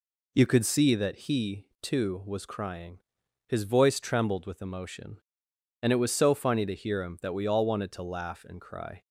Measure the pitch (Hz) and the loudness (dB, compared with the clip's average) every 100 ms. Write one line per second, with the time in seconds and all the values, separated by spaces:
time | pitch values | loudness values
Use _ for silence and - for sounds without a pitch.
0 | _ _ _ - 123 127 110 - 147 110 | _ _ _ 2 6 4 2 2 4 4
1 | 98 - - 143 104 101 _ _ - 143 | 0 -4 -4 -2 -2 -6 _ _ -4 -2
2 | 104 92 101 98 - - 101 85 85 92 | -2 -4 -6 -8 -8 -8 -6 -8 -12 -16
3 | _ _ _ _ _ 120 101 123 135 - | _ _ _ _ _ -4 2 6 6 4
4 | - 120 110 95 92 90 95 92 90 - | -2 0 0 -2 -6 -10 -8 -8 -10 -12
5 | 98 110 _ _ _ _ _ _ 120 123 | -14 -16 _ _ _ _ _ _ 2 2
6 | 120 - 143 139 131 113 98 92 107 101 | 2 4 4 4 2 2 0 -4 -2 -2
7 | 90 82 95 92 104 107 110 107 95 - | -4 -6 -6 -2 0 2 2 0 -4 -6
8 | 87 87 87 90 - 90 - - - - | -8 -6 -8 -12 -16 -16 -14 -12 -12 -14
9 | _ | _